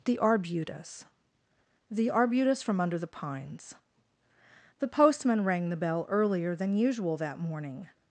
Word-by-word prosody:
THE 245 -1 +1
ARBUTUS 175 -8 -1 0.9
THE 225 +2 +1
ARBUTUS 255 +3 +3
FROM 210 -7 0
UNDER 175 -1 -1
THE 170 - -6
PINES 145 -3 -11 1.0
The 275 - -1
postman 280 -6 +4
rang 180 -2 0
the 175 - -3
bell 165 0 -2
earlier 195 -4 +1
than 190 +3 -2
usual 210 -7 0
that 155 -3 -6
morning. 155 -5 -8
190 Hz, 135 wpm, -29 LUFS, 165-235 Hz, 1.0 s, postman